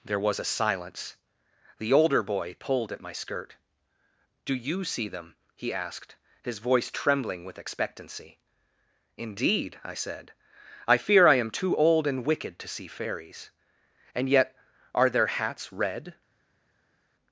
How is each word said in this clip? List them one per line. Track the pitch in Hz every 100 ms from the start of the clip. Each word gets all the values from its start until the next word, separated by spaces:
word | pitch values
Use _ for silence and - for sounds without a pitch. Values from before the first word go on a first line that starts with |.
There | - 101
was | 104 101
a |
silence. | 92 - 110 95 90 - - - _ _ _ _ _ _
The | 110
older | 139 160 135
boy | 104 101 87 -
pulled | - 131 107
at | 98
my | 90
skirt. | - - 98 - - _ _ _ _ _ _ _ _
"Do | -
YOU | 131 120 185
see | 190 - 107
them?" | 90 82 _ _
he | _ 120
asked, | 95 90 - - - _ _
his | 127 107
voice | 117 127 -
trembling | - 147 139 113 90
with | 90 92
expectancy. | - - 110 - 80 - 82 _ _ _ _ _ _ _ _
"Indeed," | - 113 101 139 214 90 -
I | -
said, | 90 - 82 - - _ - - - -
"I | 120
fear | - 202 175
I |
am | 131 113
too | - 185
old | 165 160 160 147
and | 131
wicked | 123 156 101 90
to | -
see | - 92
fairies, | - 113 90 82 - - _ _ _ _ _ _
and | - 131
yet | 135 131 _ _ _ _
are | - 127
their | 117 107
hats | - 113 143 -
red?" | 98 101 101 156 - _ _ _ _ _ _ _ _ _ _ _